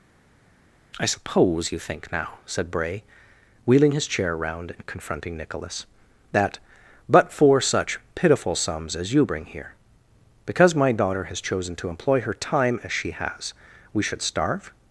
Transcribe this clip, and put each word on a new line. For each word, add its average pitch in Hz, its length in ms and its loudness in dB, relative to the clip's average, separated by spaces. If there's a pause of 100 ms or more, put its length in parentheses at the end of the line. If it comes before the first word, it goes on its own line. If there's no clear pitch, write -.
(1000)
'I - 60 0
suppose 87 640 2
you 82 80 -6
think - 320 -10
now,' 80 340 -6
said 87 240 -4
Bray, 87 320 -4 (640)
wheeling 139 260 8
his 147 140 -2
chair 85 300 -2
round 82 340 -6
and - 160 -14
confronting 85 500 -8
Nicholas, 80 500 -10 (460)
'that, - 280 2 (480)
but 156 240 4
for 135 300 6
such - 380 -2 (140)
pitiful 123 420 2
sums 80 380 -6
as 90 200 -4
you 143 100 6
bring 78 240 0
here, - 300 -14 (720)
because 175 260 6
my 135 180 4
daughter 95 340 0
has 92 160 -10
chosen 90 340 -4
to 92 140 -8
employ 120 340 0
her 107 120 -4
time 123 520 0
as - 80 -8
she - 180 -4
has, - 420 -8 (400)
we 107 80 0
should - 200 -4
starve? 110 520 -4 (180)